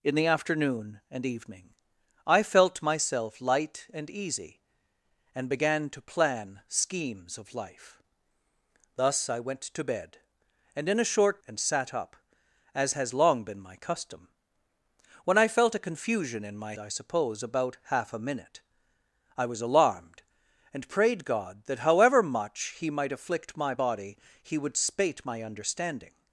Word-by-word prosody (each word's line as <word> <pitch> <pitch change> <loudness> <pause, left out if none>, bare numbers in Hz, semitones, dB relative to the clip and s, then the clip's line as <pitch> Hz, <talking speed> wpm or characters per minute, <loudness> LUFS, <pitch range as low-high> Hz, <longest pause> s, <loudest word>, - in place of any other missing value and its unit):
In 145 - +1
the 155 +1 +4
afternoon 145 -10 0
and 130 +1 -5
evening 115 -7 -10 0.5
I - - +7
felt 185 -3 +5
myself 150 -8 0
light 130 +4 0
and 155 -2 -9
easy, 195 -7 -6 0.8
and 130 0 -5
began 150 +1 +1
to 140 - -13
plan 115 - -1
schemes 120 - -2
of - - -17
life. - - -12 0.9
Thus 135 +2 +2
I 115 - -2
went 130 +2 -7
to - - -6
bed, - - -6 0.6
and 150 +5 -3
in 205 +3 +3
a 235 - +3
short 200 -2 +4
and 105 - -14
sat - - 0
up, - - -6 0.6
as 135 0 +2
has 130 -4 -3
long 135 -3 +5
been 105 -2 -11
my 95 -2 -17
custom; - - -7 1.0
when 185 +3 +5
I 220 +1 +8
felt 230 0 +4
a 210 - -5
confusion 165 - -3
in 105 0 -11
my 105 0 -9
I 105 0 -12
suppose, 110 -1 -2
about 125 +1 -2
half - - -1
a - - -6
minute; - - -8 0.8
I 125 - +1
was 120 -1 -7
alarmed, 120 - +4 0.5
and 135 -2 -8
prayed 225 +4 +2
God 100 0 -4
that 135 +2 -5
however 235 - +8
much 115 - -4
He 165 -2 -3
might 145 -2 -2
afflict 165 +5 -6
my 145 -3 -1
body 110 -6 -3 0.2
He 155 - -4
would 145 0 -5
spate 185 -9 +1
my 115 -1 -7
understanding... 110 - -5
135 Hz, 155 wpm, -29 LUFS, 115-165 Hz, 1.0 s, I